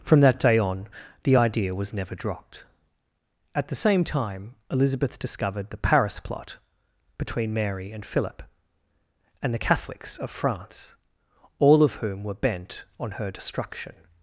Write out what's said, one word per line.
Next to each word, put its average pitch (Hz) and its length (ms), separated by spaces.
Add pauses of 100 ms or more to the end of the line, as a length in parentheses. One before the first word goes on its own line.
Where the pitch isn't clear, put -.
From 147 180
that 135 180
day 117 180
on, 95 300 (360)
the 131 120
idea 110 420
was 98 180
never 95 220
dropped. - 500 (880)
At 143 140
the 143 60
same 190 300
time 107 500 (160)
Elizabeth 131 480
discovered 101 520
the - 60
Paris 117 440
Plot - 360 (640)
between 113 340
Mary 101 380
and 107 160
Philip - 360 (1000)
and 123 100
the 117 60
Catholics - 600
of - 140
France, - 680 (640)
all 151 240
of 139 120
whom 101 280
were 104 100
bent 95 500 (160)
on 110 120
her 98 200
destruction. - 640 (280)